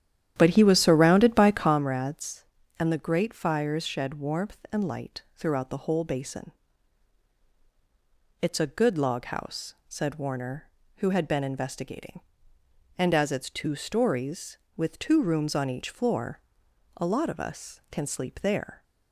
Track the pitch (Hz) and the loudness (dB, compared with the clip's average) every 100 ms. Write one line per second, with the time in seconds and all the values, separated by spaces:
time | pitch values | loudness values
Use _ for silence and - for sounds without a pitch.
0 | _ _ _ - 165 214 208 185 - 156 | _ _ _ 4 6 8 8 6 6 8
1 | 160 190 233 226 208 202 165 151 139 127 | 8 8 6 6 6 4 2 2 0 -2
2 | 135 - - - _ _ _ _ 165 160 | -4 -6 -12 -14 _ _ _ _ -2 -2
3 | - 165 220 - 180 156 147 156 - - | -2 -2 -2 -4 -2 -2 -2 -4 -4 -6
4 | 135 147 143 160 202 - - 214 185 117 | -6 -6 -4 -4 -6 -10 -8 -4 -4 -6
5 | - - _ _ 165 139 131 135 - 160 | -10 -16 _ _ -4 -2 -4 -8 -4 -4
6 | 165 131 139 - - _ _ _ _ _ | -2 -6 -8 -14 -16 _ _ _ _ _
7 | _ _ _ _ _ _ _ _ _ _ | _ _ _ _ _ _ _ _ _ _
8 | _ _ _ _ 175 - 151 - 233 165 | _ _ _ _ -4 -2 -4 2 2 2
9 | 135 123 - - - - - _ _ - | -2 -2 -6 -8 -8 -14 -14 _ _ -6
10 | 147 151 139 127 123 143 _ _ _ _ | -6 -4 -8 -6 -8 -10 _ _ _ _
11 | 190 185 156 147 139 135 131 - 135 - | 0 0 0 -2 -2 -4 -6 -8 -12 -12
12 | - - _ _ - _ _ _ _ - | -16 -20 _ _ -20 _ _ _ _ -2
13 | 180 160 147 135 - - 170 143 - 220 | 2 2 2 -2 -6 -8 -6 -6 -4 0
14 | 240 127 131 170 - - _ - 160 - | 0 0 -4 -10 -14 -18 _ -6 -6 -6
15 | - 311 196 160 151 151 135 127 - - | 0 2 2 0 0 -2 -4 -6 -10 -4
16 | 240 143 113 - _ _ _ _ _ - | -2 -2 -4 -12 _ _ _ _ _ -6
17 | 175 233 330 - - - - - _ - | -2 0 -2 -4 -8 -8 -18 -20 _ -8
18 | 147 - 127 - 196 190 - - _ _ | -6 -6 -10 -4 -2 -2 -6 -16 _ _
19 | _ | _